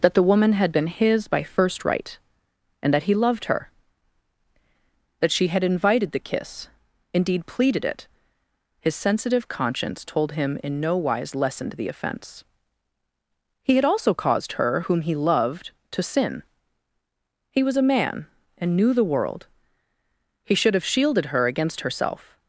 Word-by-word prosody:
That 180 Hz, 0 st, +5 dB
the 190 Hz, -, +7 dB
woman 210 Hz, +3 st, +6 dB
had 195 Hz, -4 st, +2 dB
been 155 Hz, -1 st, +1 dB
his 220 Hz, +4 st, +2 dB
by -, -, 0 dB
first 185 Hz, -1 st, 0 dB
right, -, -, -2 dB, 0.6 s
and 145 Hz, -, +2 dB
that 145 Hz, +1 st, +3 dB
he 205 Hz, -, +3 dB
loved 235 Hz, +2 st, +1 dB
her: -, -, -2 dB, 1.5 s
that -, -, +2 dB
she 185 Hz, -1 st, +3 dB
had 185 Hz, +2 st, 0 dB
invited 195 Hz, +2 st, +2 dB
the -, -, -5 dB
kiss, -, -, -7 dB, 0.4 s
indeed 180 Hz, -1 st, 0 dB
pleaded 260 Hz, +2 st, 0 dB
it, -, -, -5 dB, 0.7 s
his 160 Hz, -1 st, -1 dB
sensitive 225 Hz, +6 st, 0 dB
conscience 130 Hz, 0 st, -4 dB
told 150 Hz, -2 st, -2 dB
him 145 Hz, -2 st, -3 dB
in 145 Hz, 0 st, -4 dB
no 160 Hz, +4 st, 0 dB
wise 160 Hz, -4 st, -2 dB
lessened 135 Hz, -1 st, -3 dB
the -, -, -6 dB
offense. -, -, -8 dB, 1.2 s
He 265 Hz, -, +3 dB
had 265 Hz, +1 st, +4 dB
also 390 Hz, +10 st, +2 dB
caused -, -, -1 dB
her -, -, 0 dB
whom 175 Hz, -2 st, 0 dB
he 165 Hz, 0 st, -2 dB
loved 150 Hz, -1 st, 0 dB, 0.2 s
to -, -, -2 dB
sin. -, -, -2 dB, 1.1 s
He 270 Hz, -, +2 dB
was 270 Hz, 0 st, +1 dB
a 270 Hz, 0 st, +4 dB
man 230 Hz, -, 0 dB, 0.3 s
and 175 Hz, 0 st, -1 dB
knew 235 Hz, +6 st, +4 dB
the 235 Hz, -8 st, +2 dB
world. 140 Hz, -, -3 dB, 1.0 s
He 205 Hz, -, +2 dB
should 220 Hz, +1 st, +4 dB
have 185 Hz, -, 0 dB
shielded 265 Hz, -, +2 dB
her 125 Hz, -4 st, +1 dB
against 155 Hz, +6 st, -2 dB
herself. -, -, -5 dB
185 Hz, 155 wpm, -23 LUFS, 155-225 Hz, 1.5 s, the